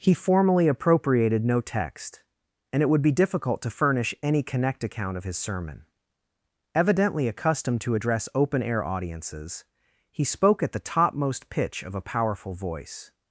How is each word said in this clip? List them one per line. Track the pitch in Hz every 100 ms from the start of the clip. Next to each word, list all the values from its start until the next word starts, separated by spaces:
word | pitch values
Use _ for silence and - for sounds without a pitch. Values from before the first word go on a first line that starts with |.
He | -
formally | 175 - 185 196 180 165
appropriated | 131 170 165 139 127 113 110
no | 117 123
text, | - 117 78 - - - _ _ _ _ _
and | 135
it | 147
would | 151
be | 147
difficult | 135 190 - 127 110
to | 120
furnish | - 147 131 113 -
any | 147 151
connect | 131 127 131 -
account | 110 - 98 92
of |
his | 92 87
sermon. | - 95 80 62 _ _ _ _ _ _ _ _ _
Evidently | 160 175 185 202 156 123
accustomed | - 160 - - 120
to | -
address | 110 117 110 -
open | 131 143 131
air | 110 113
audiences, | 76 92 87 82 - 78 80 - _ _ _ _ _
he | -
spoke | 143 - 196 208
at | -
the | 101
topmost | - 165 170 143 139 123 -
pitch | - 117 -
of | 90
a | 95
powerful | - 120 113 101 95
voice. | 90 95 78 69 - - _ _